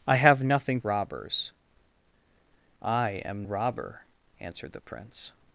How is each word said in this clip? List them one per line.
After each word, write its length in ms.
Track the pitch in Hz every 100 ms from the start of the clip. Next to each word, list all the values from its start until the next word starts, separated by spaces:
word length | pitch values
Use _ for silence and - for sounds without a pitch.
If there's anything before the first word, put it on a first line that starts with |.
| -
I 80 |
have 260 | 131 143 135
nothing 400 | 131 139 - 127
robbers." 680 | 104 104 98 62 - - - _ _ _ _ _ _ _ _ _ _ _ _ _
"I 400 | 104 117 117 98
am 200 | - 101
robber," 640 | 101 101 120 120 - - - _ _ -
answered 320 | 87 - 78
the 80 | -
prince. 520 | - - 113 - - _ _